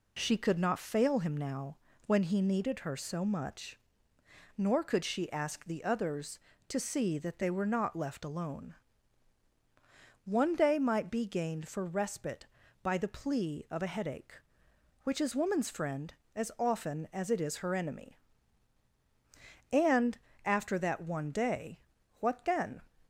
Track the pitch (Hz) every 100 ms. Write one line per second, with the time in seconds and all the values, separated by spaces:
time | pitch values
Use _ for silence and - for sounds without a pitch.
0 | _ - - 226 - 175 180 175 - 220
1 | 262 269 170 147 143 135 139 - _ _
2 | - 208 170 196 190 190 226 247 165 135
3 | - 170 202 190 135 - - - _ _
4 | _ _ _ - - - 196 269 - 202
5 | - - 170 151 151 - - 165 190 226
6 | 175 147 147 - _ _ _ 262 - 294
7 | 214 151 170 - 185 185 202 233 208 165
8 | 143 - 151 160 165 139 - - _ _
9 | _ _ _ _ _ _ _ _ _ -
10 | - _ - 214 311 330 294 302 254 220
11 | 180 233 214 180 165 160 160 - 180 185
12 | 202 - 160 117 - _ - _ 185 185
13 | 208 - 277 277 165 147 - 160 185 180
14 | 165 - - - _ _ _ _ _ _
15 | - 269 294 254 349 381 226 - 151 139
16 | 156 - _ 208 220 - 240 220 156 151
17 | 160 180 185 226 151 - 180 185 165 -
18 | - - _ _ _ _ _ _ _ _
19 | _ _ _ - - - _ 269 330 254
20 | 240 - _ - - 202 - 185 175 151
21 | 170 165 151 170 240 147 - 165 _ _
22 | _ _ 226 254 - 349 214 175 - _